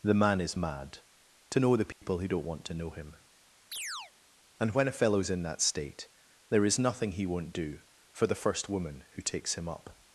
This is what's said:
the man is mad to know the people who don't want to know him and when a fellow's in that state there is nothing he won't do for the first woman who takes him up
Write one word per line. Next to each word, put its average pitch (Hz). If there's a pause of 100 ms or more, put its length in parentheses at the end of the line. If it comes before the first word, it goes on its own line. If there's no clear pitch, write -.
the 104
man 104
is 85
mad 73 (520)
to -
know 127
the 107
people -
who 92
don't 87
want 82
to 85
know 82
him 76 (1400)
and 110
when 135
a 123
fellow's 101
in 90
that 80
state - (400)
there 104
is 104
nothing 120
he 95
won't 87
do 76 (320)
for -
the 98
first -
woman 85
who -
takes -
him 85
up - (140)